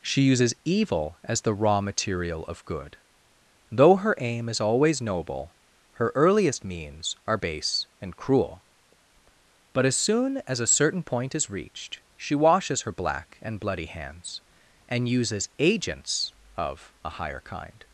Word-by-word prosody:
She 135 - +2
uses 125 -3 +4
evil 160 - -1
as 115 0 -1
the 110 - 0
raw 105 0 +2
material 90 -5 -3
of - - -13
good; - - -10 0.7
though 180 - +9
her 210 +2 +1
aim 120 -2 -4
is 115 - -1
always 135 +8 +3
noble, 95 -9 -6 0.4
her 115 -1 -1
earliest 175 - +4
means 80 -4 -7
are 110 +1 +1
base 80 -7 -1
and - - -12
cruel. - - 0 1.1
But 130 0 +3
as 135 -1 +3
soon 260 +5 +1
as 130 -2 -2
a 115 - +6
certain 160 +5 +3
point 125 +1 -4
is 155 -7 0
reached 100 -2 -10 0.2
she - - -5
washes 155 - +4
her - - -7
black - - -6
and 110 -1 -8
bloody 95 -5 -5
hands, 85 -1 -11 0.5
and 120 0 -2
uses 115 -5 -1
agents 180 +10 +1 0.2
of - - -7
a - - -7
higher - - -8
kind. - - -14
120 Hz, 150 wpm, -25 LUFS, 100-150 Hz, 1.1 s, though